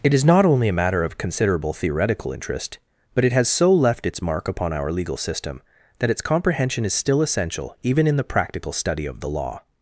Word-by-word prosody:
It 145 Hz, -1 st, +5 dB
is 140 Hz, +1 st, +3 dB
not 180 Hz, +4 st, +8 dB
only 135 Hz, -9 st, +4 dB
a 100 Hz, -, +1 dB
matter 90 Hz, 0 st, +1 dB
of 80 Hz, -, -6 dB
considerable 85 Hz, -5 st, -1 dB
theoretical -, -, -2 dB
interest, -, -, -7 dB, 0.4 s
but 125 Hz, -, +3 dB
it 125 Hz, -, +3 dB
has 125 Hz, -2 st, +3 dB
so 180 Hz, +2 st, +5 dB
left 125 Hz, -10 st, +3 dB
its -, -, -5 dB
mark 80 Hz, -3 st, -4 dB
upon 90 Hz, -3 st, -3 dB
our 75 Hz, 0 st, -3 dB
legal 90 Hz, -1 st, -4 dB
system, 70 Hz, -3 st, -6 dB, 0.4 s
that -, -, 0 dB
its -, -, 0 dB
comprehension 155 Hz, -, 0 dB
is 95 Hz, -, -1 dB
still 140 Hz, +1 st, +2 dB
essential 145 Hz, -, -2 dB
even 140 Hz, +6 st, +3 dB
in 150 Hz, -, +3 dB
the 135 Hz, -, +1 dB
practical -, -, -3 dB
study 75 Hz, 0 st, -3 dB
of -, -, -9 dB
the 75 Hz, -, -7 dB
law. 75 Hz, 0 st, -6 dB
115 Hz, 215 wpm, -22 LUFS, -, 0.4 s, not